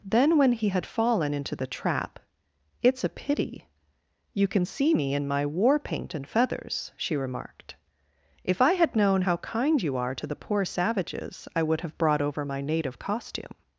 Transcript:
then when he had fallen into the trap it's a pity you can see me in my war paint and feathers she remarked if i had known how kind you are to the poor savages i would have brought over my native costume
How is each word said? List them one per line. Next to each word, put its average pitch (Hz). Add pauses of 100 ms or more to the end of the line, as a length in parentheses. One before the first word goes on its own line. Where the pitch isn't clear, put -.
then 254
when 269
he 220
had 185
fallen 208
into 143
the 131
trap - (640)
it's 254
a 170
pity - (680)
you 196
can 180
see 294
me 139
in 143
my 143
war 202
paint 131
and 143
feathers -
she -
remarked 131 (680)
if 185
i 285
had 349
known 196
how 180
kind 262
you 147
are 127
to -
the 147
poor 202
savages -
i 165
would 156
have 151
brought 151
over 147
my 139
native 139
costume - (260)